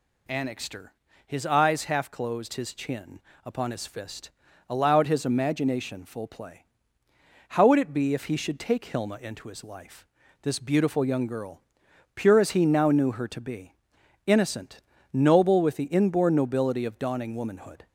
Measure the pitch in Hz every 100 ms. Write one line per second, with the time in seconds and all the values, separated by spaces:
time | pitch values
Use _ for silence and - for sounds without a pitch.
0 | _ _ - 131 135 113 - 101 95 _
1 | _ _ _ 143 156 147 156 156 - 147
2 | 139 - 120 117 113 - 120 - - 117
3 | 95 95 _ _ 127 - 120 113 - 113
4 | 98 - - _ _ _ _ 127 143 151
5 | 147 156 131 123 135 156 135 123 - 98
6 | 87 120 110 - 98 85 _ _ _ _
7 | _ _ _ _ _ - 214 285 180 143
8 | 139 139 - 151 - 147 - 240 - 127
9 | 104 101 120 110 113 95 107 98 87 -
10 | _ _ _ _ 143 135 120 147 151 151
11 | 131 127 120 117 98 87 _ _ _ _
12 | _ - 196 220 202 185 160 151 151 147
13 | 135 110 120 - 120 110 92 _ _ _
14 | _ _ - 214 190 110 - - _ _
15 | _ 131 147 170 190 190 160 147 143 175
16 | 202 175 175 151 131 131 131 123 120 110
17 | 131 127 117 113 113 95 - 87 -